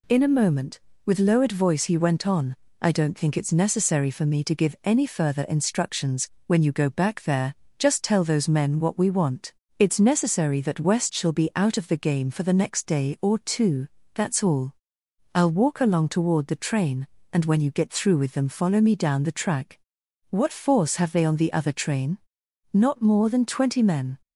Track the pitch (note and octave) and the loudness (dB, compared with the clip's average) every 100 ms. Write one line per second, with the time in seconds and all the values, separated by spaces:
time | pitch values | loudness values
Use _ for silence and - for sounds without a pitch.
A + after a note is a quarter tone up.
0 | - B3 C#4+ C4+ G3+ C#3 C3 - - - | 2 2 4 4 2 0 -4 -12 -20 -8
1 | - F#3+ G3 A#3 C4 F#3+ F#3 D3+ - E3 | -2 2 4 4 2 0 0 0 0 0
2 | E3+ E3 G3+ F#3 C3 C3 - _ E3+ D#3 | 2 0 0 -2 -2 -8 -18 _ 0 2
3 | D3+ - D#3 D3 - E3 G3+ A3+ - D3+ | -2 0 -2 -2 -2 0 0 -2 0 0
4 | C#3 - D3+ D3 D3 D#3+ D#3 - G3 A#3 | -2 -2 -2 -2 -2 -2 -2 -2 0 0
5 | C#4+ - D#3 C#3 C#3 D3+ - - E3+ - | 0 -2 -2 -2 -2 -2 -2 -4 -4 -4
6 | C#3 C3 - - - E3+ D3+ C#3 C#3+ - | -4 -4 -6 -12 0 2 2 2 -2 0
7 | G3 A3 - C3+ C3 - - _ C#4+ - | -2 -2 -4 -2 -2 -8 -20 _ 0 0
8 | - G3+ E3 D3+ D3+ D#3 C#3+ D3+ E3 E3+ | 0 0 2 0 2 2 2 0 -2 0
9 | F#3+ F#3+ D3 B2+ - _ _ _ G3 - | 0 2 -2 -4 -12 _ _ _ 0 4
10 | G#3 D4 B3+ - D3+ C#3 C#3 C#3+ D#3+ A#3 | 4 4 -2 -2 0 0 -2 -2 0 0
11 | - - E3+ D#3 D#3+ - G#3 G#3+ E3 D#3+ | -2 -2 -2 0 -2 0 0 -2 -4 -2
12 | E3 C#3 C3 - F3+ F#3 G3 - - D3+ | -2 -2 -4 -4 0 2 0 -4 -2 -2
13 | C3+ - G3 G#3+ - - A3 C3+ C3+ - | -2 -2 -2 -2 -4 0 0 0 -6 -14
14 | - - G#3+ - G3+ C#3 C3 _ _ _ | -12 -6 -4 0 0 0 -4 _ _ _
15 | _ _ _ F3+ F3 E3 C4+ - B3 F3 | _ _ _ 2 2 2 0 2 2 2
16 | D#3 F#3 E3+ D#3+ C#3+ D#3 - A3 D#3+ C3 | 0 0 0 0 -2 -6 -4 -2 -2 -4
17 | C3+ - - F3 D#3+ D#3 D3 D3+ D#3+ - | -8 -16 -4 -2 0 0 0 -2 -4 -2
18 | G3+ D#3 C3+ C#3+ C#3 - F3+ G#3 A3 G#3+ | 0 2 0 -2 -4 -2 0 2 2 2
19 | D#3+ C#3 D3+ - - C#3 D3 - _ _ | 0 0 -2 -4 -4 -4 -6 -20 _ _
20 | _ _ _ F#3+ D4+ - - C4 D3+ - | _ _ _ -2 -2 -2 0 2 2 -2
21 | E3+ E3+ D#3+ D#3 D#3+ D#3+ D3 C#3+ - C#3 | 0 0 0 0 0 0 -4 -4 -4 -4
22 | C3+ F#3+ _ _ _ _ _ G3 B3 - | -4 -6 _ _ _ _ _ 2 2 2
23 | G#3+ G#3 A3 B3+ A#3 - C4 B3+ G#3+ D3+ | 2 2 2 0 -2 -2 -2 2 2 0
24 | C3 C3+ _ | -4 -10 _